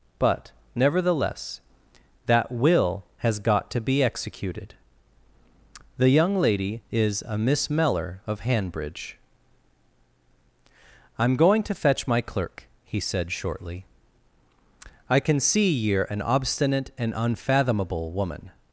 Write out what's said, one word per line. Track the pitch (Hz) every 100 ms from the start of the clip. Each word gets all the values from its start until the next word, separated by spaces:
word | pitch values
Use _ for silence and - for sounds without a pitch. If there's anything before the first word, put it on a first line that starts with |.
| _ _
But, | 120 - - _ _
nevertheless, | 120 139 175 175 160 101 - - - _ _ _ _ _ _
that | - 117 -
will | 120 139 170 92 92 - _
has | 117 104
got | 107 104 -
to | 123
be | 113 135
executed.' | 123 - - - 95 85 - - _ _ _ _ _ _ _ _ _ - - -
'The | 131
young | 143 180 196
lady | 135 101 98 113 _
is | 113 107 101 -
a | 107
Miss | 113 143 -
Mellor | 151 156 90 85 92
of | - 107
Hanbridge.' | 120 120 92 82 76 - - - _ _ _ _ _ _ _ _ _ _ _ _ _ _ _ _ - - _ -
'I'm | 120
going | 127 170 214
to | 214
fetch | 196 147 135 -
my | 120
clerk,' | - - 87 - - _
he | _ 107
said | - 95 87
shortly. | - 92 - 85 87 - _ _ _ _ _ _ _ _ _ - _ _
'I | 147
can | - 147
see | - 214 202
ye're | 139 107 98
an | - 104
obstinate | - 135 127 - 139 135 131 -
and | 117 101
unfathomable | 117 113 - 135 127 107 90 85 82
woman. | 90 95 76 92 _ _